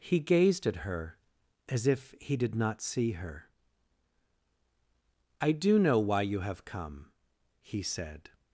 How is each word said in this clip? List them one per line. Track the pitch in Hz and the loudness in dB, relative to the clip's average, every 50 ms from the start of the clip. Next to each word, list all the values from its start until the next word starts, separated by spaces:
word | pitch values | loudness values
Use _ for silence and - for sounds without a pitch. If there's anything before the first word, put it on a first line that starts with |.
| - | 0
He | - 175 165 | 0 0 0
gazed | 147 - 175 170 180 196 180 - - | 4 4 4 6 6 4 4 2 -2
at | 110 90 | -2 -2
her | 85 - 101 90 82 80 82 - _ _ _ _ _ _ _ _ _ _ - | -2 -6 -4 -4 -4 -6 -8 -12 _ _ _ _ _ _ _ _ _ _ -4
as | 131 120 107 | -4 0 2
if | 135 135 127 - - - - | 2 0 0 -4 -20 -20 -18
he | - - 143 | -4 -4 0
did | 123 120 113 104 | 0 0 0 0
not | 113 113 110 107 - | 0 0 0 -2 -4
see | - - - 131 117 117 | -10 -6 -2 0 0 0
her. | 101 82 85 85 76 76 - _ _ _ _ _ _ _ _ _ _ _ _ _ _ _ _ _ _ _ _ _ _ _ _ _ _ _ _ _ _ _ _ _ _ _ _ _ _ _ | -2 -4 -8 -10 -10 -12 -16 _ _ _ _ _ _ _ _ _ _ _ _ _ _ _ _ _ _ _ _ _ _ _ _ _ _ _ _ _ _ _ _ _ _ _ _ _ _ _
"I | 151 151 | 0 0
do | 156 151 165 202 214 | 0 2 2 4 4
know | 214 196 160 123 110 | 6 6 4 4 4
why | 107 101 104 101 | 4 2 0 0
you | 101 101 101 98 | 0 -2 -4 -4
have | 92 101 92 - _ | -4 -6 -6 -8 _
come," | - - 98 82 78 73 71 73 - _ _ _ _ _ _ _ _ _ _ | -12 -10 -10 -8 -10 -12 -14 -18 -20 _ _ _ _ _ _ _ _ _ _
he | _ - - 104 92 | _ -8 -8 -6 -6
said. | - - - 85 76 76 78 _ - _ _ _ _ | -6 -6 -6 -8 -10 -12 -16 _ -20 _ _ _ _